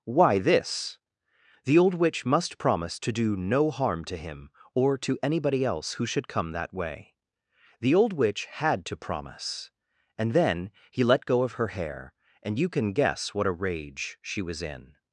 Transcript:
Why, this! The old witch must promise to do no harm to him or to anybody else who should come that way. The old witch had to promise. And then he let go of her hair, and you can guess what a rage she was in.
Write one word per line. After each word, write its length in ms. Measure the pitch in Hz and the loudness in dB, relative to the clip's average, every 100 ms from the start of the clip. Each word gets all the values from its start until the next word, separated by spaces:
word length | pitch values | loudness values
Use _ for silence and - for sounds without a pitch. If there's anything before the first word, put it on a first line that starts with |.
Why, 340 | - 131 165 98 | 0 4 6 6
this! 580 | 107 151 - - - - _ _ _ _ _ _ | 4 2 2 -8 -10 -14 _ _ _ _ _ _
The 140 | - 156 | 4 6
old 160 | 185 | 6
witch 320 | 175 165 - | 4 0 0
must 320 | 123 151 170 - | 0 0 0 -2
promise 420 | 139 92 82 - | 0 0 -2 -4
to 120 | - | -4
do 240 | 110 110 | 0 0
no 340 | 98 92 127 156 | 0 0 2 0
harm 340 | 123 127 82 | 0 -2 -2
to 120 | 78 85 | -6 -8
him 320 | 78 71 71 _ - | -8 -12 -16 _ -4
or 240 | 123 135 135 | 0 2 0
to 200 | - 131 | -2 -2
anybody 420 | 139 160 143 135 | 0 0 0 0
else 300 | 127 82 - | 0 -2 -6
who 120 | - | -4
should 220 | 120 147 127 | -2 -4 -2
come 240 | - 82 | -4 -2
that 220 | 82 85 | -4 -6
way. 420 | 92 82 71 - _ _ _ _ _ _ _ | -6 -6 -8 -16 _ _ _ _ _ _ _
The 140 | 120 | 2
old 200 | 175 226 | 4 4
witch 320 | 165 110 104 | 4 0 0
had 420 | - - 156 117 | -10 -2 0 0
to 120 | - - | -4 -10
promise. 760 | - 80 71 - - - - _ _ _ _ - | -4 -6 -6 -12 -10 -10 -14 _ _ _ _ -4
And 160 | 113 | 0
then 380 | 117 147 85 95 _ _ | 2 2 0 -6 _ _
he 120 | - | 0
let 220 | 120 131 | 4 4
go 180 | - 123 | 4 0
of 100 | 127 | 0
her 160 | - 110 | -2 -4
hair, 440 | 95 80 67 65 _ _ _ | -4 -6 -8 -14 _ _ _
and 160 | 107 107 | -6 -2
you 100 | 175 | 0
can 240 | 156 107 | 0 0
guess 400 | 98 120 - - | 2 0 0 -6
what 140 | 101 98 | -2 -2
a 40 | |
rage 680 | 85 95 82 73 67 - - | 0 -4 -4 -8 -10 -12 -12
she 200 | - 107 | -10 -6
was 200 | 85 78 | -6 -6
in. 340 | 80 67 64 _ _ | -8 -10 -16 _ _